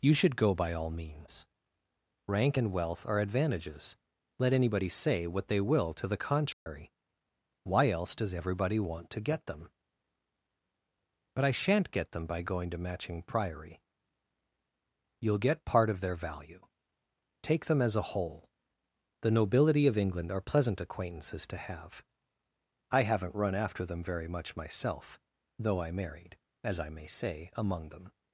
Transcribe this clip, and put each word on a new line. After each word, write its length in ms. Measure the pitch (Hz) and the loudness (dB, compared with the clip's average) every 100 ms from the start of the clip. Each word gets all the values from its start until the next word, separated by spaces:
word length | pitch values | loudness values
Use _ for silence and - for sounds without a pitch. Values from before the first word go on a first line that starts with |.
"You 140 | 139 | 6
should 200 | 151 180 | 6 4
go 200 | 123 107 | 4 2
by 180 | 90 85 | 4 0
all 160 | 82 80 | -2 -4
means. 560 | 82 80 76 78 - - _ _ _ _ _ _ _ | -4 -8 -12 -14 -16 -16 _ _ _ _ _ _ _
Rank 320 | - 101 131 139 | -2 2 4 4
and 160 | 113 | 0
wealth 340 | 92 82 85 - | 0 -2 -4 -2
are 140 | 104 | 0
advantages, 800 | 104 120 156 92 82 76 - - _ _ _ - | 2 0 0 -2 -6 -10 -12 -14 _ _ _ 0
let 160 | 127 | 2
anybody 340 | 131 123 104 92 | 4 4 2 0
say 400 | - 160 98 85 | 0 0 0 0
what 200 | 95 - | -4 0
they 120 | 101 | 0
will 340 | 101 147 82 82 | 2 2 0 -4
to 120 | 95 | -4
the 80 | 101 | -4
contrary. 800 | - 147 151 - - 73 78 _ _ _ _ _ _ _ | 0 0 0 -6 -12 -14 -16 _ _ _ _ _ _ _
Why 260 | - 101 139 | 0 4 4
else 260 | 85 87 - | 2 -4 -4
does 180 | 107 | -4
everybody 460 | 90 87 92 95 107 | -2 -4 0 0 0
want 300 | 92 82 - | -2 -6 -8
to 100 | 110 | -6
get 260 | 110 156 - | -4 -4 -6
them?" 260 | 78 78 _ _ _ _ _ _ _ _ _ _ _ _ _ _ _ _ | -12 -14 _ _ _ _ _ _ _ _ _ _ _ _ _ _ _ _
"But 100 | - | 0
I 80 | 139 | 0
shan't 400 | 127 - 202 180 | 2 4 2 2
get 200 | 98 82 | -2 -4
them 140 | 85 82 | -6 -4
by 180 | 85 | -4
going 260 | 87 90 87 | -2 -2 -2
to 80 | 87 | -4
Matching 460 | 90 90 - 85 | -6 -6 -6 -8
Priory." 580 | - 113 98 78 78 - _ _ _ _ _ _ _ _ _ _ _ _ _ _ | -2 -2 -2 -6 -14 -20 _ _ _ _ _ _ _ _ _ _ _ _ _ _
"You'll 180 | 110 104 | 0 4
get 280 | 120 160 - | 2 0 4
part 240 | 117 110 | 4 6
of 100 | 95 | 0
their 160 | 92 87 | -2 -4
value. 500 | - 76 76 87 - _ _ _ _ _ _ _ | -6 -8 -14 -20 -20 _ _ _ _ _ _ _
Take 240 | - 156 - | 0 0 2
them 160 | 151 | 2
as 160 | 120 107 | 4 2
a 180 | - 101 | 0 -4
whole, 340 | 85 78 _ _ _ _ _ _ _ _ | -4 -6 _ _ _ _ _ _ _ _
the 160 | 113 110 | 4 4
nobility 500 | 104 123 156 147 143 | 6 6 6 6 4
of 120 | 104 | 4
England 340 | 98 87 85 | 0 0 -4
are 200 | 95 - | -4 2
pleasant 280 | 147 120 95 | 4 4 0
acquaintances 680 | 85 - 90 82 - 80 - | -4 -6 -6 -6 -6 -6 -8
to 100 | 92 | -8
have. 480 | - 85 80 - _ _ _ _ _ _ _ _ _ | -8 -10 -12 -20 _ _ _ _ _ _ _ _ _
I 140 | 131 | 2
haven't 320 | 107 104 90 104 | 2 0 -2 0
run 180 | 101 | 0
after 320 | 95 110 - 87 | 0 -2 -4 -6
them 160 | 85 | -4
very 280 | 85 87 82 | -4 -4 -4
much 260 | 87 - - | -6 -6 -10
myself, 640 | 78 - 117 73 - - _ _ _ - | -6 -2 -2 -4 -10 -20 _ _ _ -4
though 240 | 107 92 | 0 0
I 100 | 82 | -2
married, 460 | 90 85 76 - - _ _ | -4 -6 -10 -18 -20 _ _
as 160 | 117 87 | -6 -4
I 80 | 78 | -6
may 200 | 78 76 | -8 -4
say, 420 | - 110 78 85 | -2 -2 -6 -10
among 360 | - 107 87 78 | -4 -2 -2 -6
them. 240 | - 92 _ _ | -16 -18 _ _